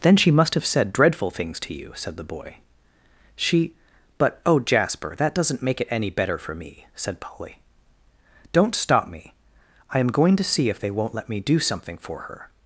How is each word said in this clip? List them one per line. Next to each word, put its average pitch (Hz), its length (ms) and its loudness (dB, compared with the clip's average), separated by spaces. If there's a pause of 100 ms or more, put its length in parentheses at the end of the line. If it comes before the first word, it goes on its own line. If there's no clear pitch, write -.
"Then 190 160 8
she 180 140 4
must 160 240 4
have 160 100 -2
said 104 280 0
dreadful 131 380 4
things 82 320 -8
to - 120 -10
you," 69 220 -12
said 80 220 -10
the - 60 -12
boy. - 340 -14 (760)
"She - 380 0 (440)
but, - 280 0
oh, 165 140 4
Jasper! 101 560 0
that 151 180 -2
doesn't 147 280 -2
make 127 180 -2
it 120 100 -2
any 110 200 -2
better 90 280 -2
for - 160 -10
me," 80 400 -14
said - 280 -8
Polly. - 380 -16 (920)
"Don't 202 240 4
stop - 320 2
me; - 260 -18 (580)
I 131 80 0
am 123 80 2
going 165 280 4
to 190 80 -2
see 135 240 0
if 101 120 -4
they 101 120 -4
won't 107 240 -4
let 113 160 -10
me 107 120 -6
do 156 180 0
something 87 400 -6
for 80 240 -12
her." - 260 -16 (160)